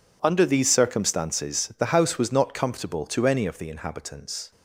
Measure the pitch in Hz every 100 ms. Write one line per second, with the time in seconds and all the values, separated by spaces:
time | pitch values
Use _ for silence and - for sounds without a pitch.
0 | _ _ 151 180 160 135 127 - 120 110
1 | 95 90 80 - 73 71 - - 123 170
2 | 165 - 117 131 131 - 127 113 87 82
3 | 73 - 123 135 92 - 80 78 87 78
4 | - 71 - - - _